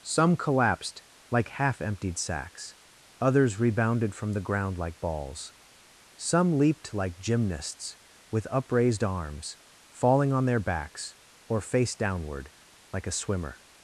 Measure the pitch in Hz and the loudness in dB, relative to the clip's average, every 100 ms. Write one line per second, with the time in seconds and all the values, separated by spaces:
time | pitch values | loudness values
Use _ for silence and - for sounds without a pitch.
0 | - - 165 175 - 131 117 90 - - | -2 2 4 4 2 4 4 2 -4 -14
1 | - - - 120 110 - 139 123 101 101 | -20 -20 -2 0 0 -2 -2 0 -4 -4
2 | 95 85 - 78 65 - - - - - | -4 -4 -6 -6 -8 -14 -18 -18 -20 -20
3 | - - 127 135 131 98 120 107 113 117 | -20 -2 2 4 4 4 2 4 2 2
4 | 110 - 107 104 90 101 98 90 85 82 | 0 -2 -4 -4 -2 -2 -2 -4 -6 -4
5 | 87 78 69 - - - - - - - | -6 -4 -8 -12 -16 -20 -20 -20 -20 -20
6 | - - - 170 180 147 147 156 - 104 | -20 -12 0 2 4 4 4 2 -6 -4
7 | 95 87 95 117 107 78 - - - - | -4 -4 0 2 0 -2 -8 -12 -14 -16
8 | - - - 110 - 135 - 123 123 110 | -20 -20 -4 -4 0 -4 0 2 4 2
9 | 104 92 78 73 - - - - - - | 0 -2 -6 -10 -12 -16 -20 -20 -20 0
10 | 123 139 143 131 131 120 98 85 71 - | 4 4 4 2 2 0 0 -4 -6 -12
11 | - - - - - 110 - 127 123 - | -16 -18 -20 -20 -4 -4 0 0 0 0
12 | 104 90 76 69 69 - - - - 95 | -2 -2 -6 -8 -12 -20 -20 -20 -10 -8
13 | 92 - - 95 76 - - - | -6 -6 -4 -4 -4 -10 -20 -20